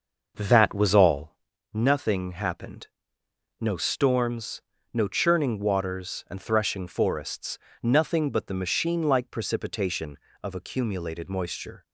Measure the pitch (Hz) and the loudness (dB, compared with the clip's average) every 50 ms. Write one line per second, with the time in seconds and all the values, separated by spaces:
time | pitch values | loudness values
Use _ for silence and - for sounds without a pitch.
0 | _ _ _ _ _ _ _ - 104 95 123 113 107 - - 101 104 95 98 104 | _ _ _ _ _ _ _ -8 2 6 8 8 8 6 4 0 2 6 8 8
1 | 95 85 76 71 76 - _ _ _ _ _ _ _ _ - 110 117 131 143 139 | 8 8 6 2 -4 -12 _ _ _ _ _ _ _ _ -4 0 2 2 2 2
2 | - 113 101 92 92 90 87 87 104 92 85 _ - - - - - _ _ _ | 0 -2 -2 0 -2 -6 -6 -4 -4 -6 -4 _ -12 -14 -14 -16 -18 _ _ _
3 | _ _ _ _ _ _ _ _ _ _ _ _ 113 110 98 - - - - - | _ _ _ _ _ _ _ _ _ _ _ _ -4 -4 -2 -2 -4 -6 -2 2
4 | 139 131 127 123 123 120 120 117 110 - - - _ _ _ _ _ _ - 117 | 2 2 4 2 0 0 -2 -6 -8 -12 -14 -16 _ _ _ _ _ _ -2 -2
5 | 107 98 - - - 170 175 165 151 127 113 98 101 104 98 95 92 92 92 92 | -2 0 -2 0 2 2 2 2 2 -2 -2 0 0 2 2 2 0 -2 -6 -6
6 | 92 - - - - _ - 95 - - 110 110 107 - - 98 92 87 - - | -8 -10 -12 -12 -12 _ -12 -10 -4 0 0 0 0 0 -6 -6 -8 -6 -2 0
7 | 107 95 85 76 73 - - - - - - - _ - - _ - 117 123 151 | 0 0 0 -2 -6 -10 -12 -10 -10 -12 -12 -14 _ -20 -16 _ 0 2 4 4
8 | 160 - - 160 156 143 110 110 - - 95 92 92 - - - - 170 170 170 | 2 2 0 0 0 0 -2 -2 -2 -2 -4 -4 -2 -2 -2 -2 -2 -2 -2 0
9 | 160 151 135 127 120 _ - 120 104 - 113 104 - 92 - - 101 92 - - | 0 2 0 0 0 _ -8 -6 -4 -2 -4 -4 -4 -6 -4 -2 -2 -2 -2 -4
10 | 80 76 71 - _ _ _ _ - 98 90 90 _ - - 131 123 110 98 90 | -6 -8 -10 -16 _ _ _ _ -10 -8 -8 -8 _ -6 -4 -2 -2 -2 -2 -4
11 | 85 82 80 85 82 80 95 95 90 87 - - - 107 113 104 _ _ | -4 -4 -6 -6 -6 -4 -2 -2 -2 -4 -6 -10 -10 -12 -14 -16 _ _